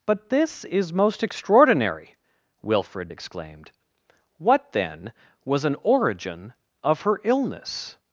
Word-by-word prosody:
'But 215 0 -2
this 310 +5 0
is 190 -2 -2
most 205 +4 +1
extraordinary,' 190 - +3 0.5
Wilfrid - - -3
exclaimed, 75 -1 -14 0.7
'What, - - +2
then, - - -5 0.3
was 140 +3 -1
an 145 -1 0
origin 105 - -1 0.3
of 155 0 +1
her 210 -1 0
illness?' 255 +3 -3
190 Hz, 110 wpm, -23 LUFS, -, 0.7 s, extraordinary